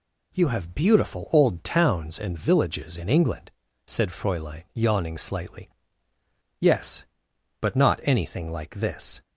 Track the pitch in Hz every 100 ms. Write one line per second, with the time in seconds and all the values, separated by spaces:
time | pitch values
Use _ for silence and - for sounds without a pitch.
0 | _ _ _ - 160 113 85 107 175 214
1 | - 90 - 160 131 87 - 170 165 87
2 | 78 - 98 82 95 175 90 78 - 82
3 | 82 151 147 - - _ _ _ - -
4 | 98 - 101 87 78 78 - - 110 104
5 | 82 82 - 92 87 - 95 _ _ _
6 | _ _ _ _ _ _ 175 117 - -
7 | - _ _ _ _ _ 104 127 135 80
8 | - 123 80 95 82 82 78 98 104 80
9 | - - _